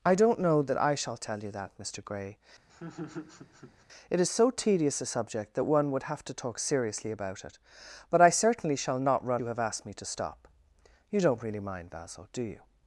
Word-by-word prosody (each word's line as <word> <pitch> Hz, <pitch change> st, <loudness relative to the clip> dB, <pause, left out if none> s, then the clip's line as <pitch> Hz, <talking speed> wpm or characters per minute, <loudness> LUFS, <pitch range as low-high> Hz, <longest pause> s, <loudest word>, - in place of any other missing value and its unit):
"I 180 Hz, +2 st, +6 dB
don't 225 Hz, +4 st, +5 dB
know 160 Hz, -5 st, +4 dB
that 135 Hz, -1 st, -1 dB
I 145 Hz, -, +3 dB
shall 120 Hz, -4 st, -4 dB
tell 110 Hz, -2 st, -7 dB
you 105 Hz, -, -9 dB
that, 100 Hz, -1 st, -11 dB
Mister 100 Hz, 0 st, -8 dB
Gray. 100 Hz, 0 st, -10 dB, 1.7 s
It 175 Hz, -, 0 dB
is 180 Hz, -1 st, +4 dB
so 235 Hz, +6 st, +5 dB
tedious 175 Hz, -, +1 dB
a -, -, -5 dB
subject 110 Hz, -3 st, -5 dB
that 130 Hz, -, 0 dB
one 145 Hz, 0 st, +3 dB
would 135 Hz, 0 st, -2 dB
have 150 Hz, -3 st, -7 dB
to 135 Hz, -, -9 dB
talk 125 Hz, -3 st, -7 dB
seriously 110 Hz, -7 st, -1 dB
about 100 Hz, -3 st, -8 dB
it. -, -, -16 dB, 0.5 s
But 170 Hz, 0 st, +5 dB
I 175 Hz, -, +12 dB
certainly 180 Hz, -4 st, +3 dB
shall 130 Hz, 0 st, -2 dB
not 135 Hz, -2 st, +2 dB
run 125 Hz, -1 st, 0 dB
you 120 Hz, -, -5 dB
have 120 Hz, 0 st, -6 dB
asked 110 Hz, -3 st, -2 dB
me 100 Hz, -, -12 dB
to -, -, -13 dB
stop. -, -, -7 dB, 0.6 s
You 210 Hz, -, +1 dB
don't 125 Hz, -, +3 dB
really 105 Hz, -2 st, -6 dB
mind, 95 Hz, -3 st, -10 dB
Basil, 85 Hz, +3 st, -14 dB
do 125 Hz, -, -5 dB
you? 110 Hz, -, -10 dB
125 Hz, 210 wpm, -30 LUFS, 105-155 Hz, 1.7 s, I